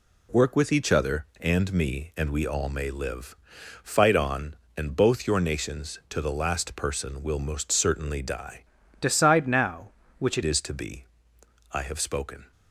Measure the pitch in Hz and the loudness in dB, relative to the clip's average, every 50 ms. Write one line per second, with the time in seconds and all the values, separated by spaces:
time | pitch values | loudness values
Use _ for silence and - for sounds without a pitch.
0 | _ _ _ _ _ _ - 120 127 135 - 143 147 - 151 147 - - 92 73 | _ _ _ _ _ _ 4 4 4 6 4 2 2 4 2 0 4 4 4 4
1 | 65 67 71 80 - _ _ - - 85 85 90 95 92 92 87 80 67 65 69 | 4 2 -2 -4 -6 _ _ -4 0 2 2 2 2 2 2 0 0 0 -2 -6
2 | 76 - _ - 78 73 73 76 78 64 73 73 69 71 69 69 69 69 69 71 | -8 -10 _ -4 -4 -2 0 -2 -2 -2 -2 -4 -4 -4 -4 -4 -4 -6 -6 -6
3 | 69 65 62 62 64 - - _ _ _ - - - - - - _ - - - | -6 -6 -6 -8 -12 -16 -20 _ _ _ -20 -20 -20 -20 -20 -20 _ -2 4 6
4 | 107 110 101 82 73 69 69 67 73 76 - - _ _ _ - 78 71 69 - | 6 8 6 4 2 2 -2 -4 -6 -8 -12 -16 _ _ _ -6 -6 -4 2 6
5 | 104 117 127 - - 110 104 98 87 80 78 76 - - 73 76 71 - - - | 6 6 6 2 0 0 2 2 2 2 0 -2 -4 -6 -8 -10 -10 -12 -14 -16
6 | _ _ - - 71 73 71 73 78 85 87 85 - - - - - 71 69 - | _ _ -6 -4 -2 -2 -2 -2 -2 -2 -2 -2 -4 -8 -8 -6 -6 -4 -4 -4
7 | - 67 69 69 73 76 76 73 71 73 76 71 - - - - - 90 78 - | -8 -8 -10 -8 -4 -4 -4 -2 -2 -4 -4 -6 -4 -2 0 2 2 2 2 0
8 | 78 71 73 71 67 - 64 - - - - - _ _ _ _ _ _ _ - | -2 -6 -6 -6 -6 -6 -8 -8 -8 -14 -16 -18 _ _ _ _ _ _ _ -4
9 | - 139 - - 160 151 160 165 139 131 123 131 123 95 82 85 104 - _ _ | -2 0 2 4 6 6 6 4 4 2 2 2 2 0 -4 -10 -16 -20 _ _
10 | _ _ _ _ 135 123 - - 82 78 76 - - - 71 65 60 50 57 - | _ _ _ _ -2 0 0 0 -2 0 -2 -2 -2 -4 -8 -8 -8 -10 -12 -14
11 | - _ _ _ _ _ _ _ _ _ _ _ _ _ - 71 69 67 78 78 | -18 _ _ _ _ _ _ _ _ _ _ _ _ _ -6 -6 -6 -6 -6 -6
12 | - - - 71 69 - 67 67 - _ _ _ _ _ | -6 -4 -4 -6 -6 -8 -12 -18 -20 _ _ _ _ _